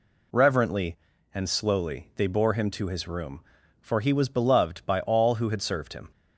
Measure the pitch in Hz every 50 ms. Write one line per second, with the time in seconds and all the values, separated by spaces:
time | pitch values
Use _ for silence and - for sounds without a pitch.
0 | _ _ _ _ _ _ - 117 131 143 131 127 117 98 98 101 90 82 82 _
1 | _ _ _ _ _ _ _ 98 95 90 - - - 104 101 95 85 80 71 65
2 | - - _ - 104 95 92 107 110 113 104 117 107 101 - - 104 87 92 85
3 | - 87 85 87 82 69 69 - - _ _ _ _ _ _ _ _ - 120 110
4 | 104 143 143 143 139 123 - 123 120 127 131 113 90 82 85 - - - 95 92
5 | - - 110 113 113 120 120 107 117 107 104 98 - - 98 80 71 - - -
6 | - 90 _ _ _ _ _